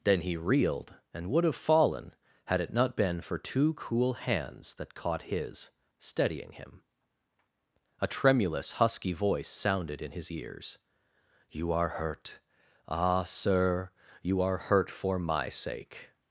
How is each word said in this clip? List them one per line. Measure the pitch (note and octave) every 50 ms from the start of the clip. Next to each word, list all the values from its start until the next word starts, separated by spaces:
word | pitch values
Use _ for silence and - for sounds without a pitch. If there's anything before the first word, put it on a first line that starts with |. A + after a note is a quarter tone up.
| _
Then | G2+ G2 F2+
he | E2 F2+ E2+
reeled | E2 E2 F2+ B2+ D3 G2+ E2 C#2+ C2 - - - - _ _ -
and | E2 E2+ F#2
would | A#2 E3 E3+
have | E3 C#3+
fallen, | - - - D#3 D#3+ D3+ G2 D2 B1 A#1+ - - _ _ _ _ _ _
had | - F#2 F2
it | E2+ - F#2
not | A#2 B2+ B2 -
been | - G#2 F2+ F2 E2+
for | - - F2+
two | E2 - - - C3 C#3+ D#3 D#3
cool | - - - A#2+ A#2 B2 B2+ B2
hands | - - C3+ A2 E2 C#2 - - G#1+ - - -
that | - D#2 - -
caught | - - F2 E2 E2 -
his, | - G2+ F2+ D2 A#1 A1 - - - _ _ _ _ _ _
steadying | - - - - C#3+ F#2+ E2 C#2+ - G1+ -
him. | - - - - F2 _ _ _ _ _ _ _ _ _ _ _ _ _ _ _ _ _ _ _ _ _ _ _ _
A | G2
tremulous, | - - - - C3+ C3+ B2+ G2+ F2 D#2 D2 - - -
husky | - A#2 A2+ - - - F#2 F2
voice | D#2+ G#2 G2+ F2+ D2 D2
sounded | - - - - G#2 G2 F#2+ F2 D#2 D2+ C#2
in | D#2 C#2+
his | - F2+ D#2+ -
ears: | E2 D#2 B1 G#1+ G1+ G1+ - - - - _ _ _ _ _ _ _ _ _ _ _ _ _ _
"You | - D#2 E2+ E2+
are | E2 E2+ E2+ E2
hurt! | - - D#2+ D#2+ D2 _ _ - - - _ _ _ _ _ _ _ _ _
Ah, | - D#2 E2 F2 F2+ F2+ F#2 F2+
sir, | - - - - G#2 F#2+ F#2 F#2 F#2 F2+ F2+ F#2 F#2 _ _ - - - -
you | - F2 F#2+ F#2
are | F#2 F#2+ F#2
hurt | F#2 - - G#2 G2 F2 -
for | - - - F#2+ F#2 F#2
my | F2 E2 D#2+ D2+ B1+ B1+
sake!" | - - - - A#1+ A#1+ - _ - - - - _ _ _ _